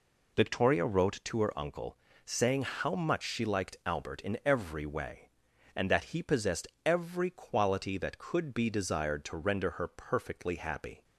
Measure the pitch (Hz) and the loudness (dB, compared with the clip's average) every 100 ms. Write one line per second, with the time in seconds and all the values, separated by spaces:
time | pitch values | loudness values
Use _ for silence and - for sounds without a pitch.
0 | _ _ _ - 110 - 127 160 151 95 | _ _ _ 2 2 4 4 4 4 4
1 | 95 - - 117 107 - 73 - 62 - | 4 2 -4 0 0 0 -6 -6 -10 -10
2 | _ - - - 120 135 123 - 147 185 | _ -20 -8 0 2 2 -2 -4 -4 -2
3 | 160 127 - - 110 98 92 - - 80 | 0 0 -2 -2 0 0 -2 -6 -4 -4
4 | 65 69 95 101 143 135 87 78 76 76 | -4 -8 -4 -2 2 0 0 -6 -4 -4
5 | 64 - - _ _ _ _ - 95 90 | -6 -10 -20 _ _ _ _ -4 2 2
6 | - 165 - 139 101 82 - _ 156 175 | 2 -6 0 2 2 -2 -6 _ 2 2
7 | 170 175 180 - - 117 101 95 98 95 | 0 -2 -4 -4 -2 2 4 2 -2 -4
8 | 76 - - 175 156 120 117 104 92 87 | -4 -6 -2 -2 0 0 2 0 0 0
9 | 76 73 - 85 92 98 90 - 87 - | 0 -2 -4 -2 0 0 0 -2 -6 -8
10 | - 120 - - 92 85 80 73 64 - | -2 -2 -2 -6 -4 -4 -4 -6 -8 -14
11 | _ | _